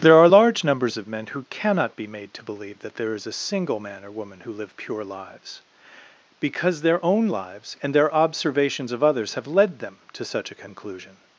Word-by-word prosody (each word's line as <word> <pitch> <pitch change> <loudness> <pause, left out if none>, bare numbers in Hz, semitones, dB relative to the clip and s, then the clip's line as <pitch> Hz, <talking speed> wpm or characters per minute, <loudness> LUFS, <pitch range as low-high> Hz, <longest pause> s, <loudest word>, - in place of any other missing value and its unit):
There 160 0 +10
are 165 +1 +10
large 205 +4 +7
numbers 130 -6 0
of 110 -1 -10
men 110 0 -8
who 140 -1 -9
cannot 205 -5 -1
be 110 - -9
made 105 -1 -14
to - - -14
believe 105 -1 -13
that - - -14
there 110 -1 -5
is 105 -2 -9
a - - -9
single 185 - -4
man 100 -1 -14
or 100 - -16
woman 100 -3 -12
who - - -10
live 105 -2 -12
pure 105 - -8
lives, 95 -1 -14 0.8
because 165 +2 -2
their 170 +1 +1
own 205 +6 +2
lives 100 - -8
and 140 +1 -5
their 150 +1 +4
observations 150 -5 0
of 120 +4 -1
others 125 -9 +1
have - - -8
led 195 +4 +2
them! - - -12
to - - -10
such - - -6
a - - -15
conclusion. 95 +1 -16
135 Hz, 210 wpm, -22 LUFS, 105-165 Hz, 0.8 s, There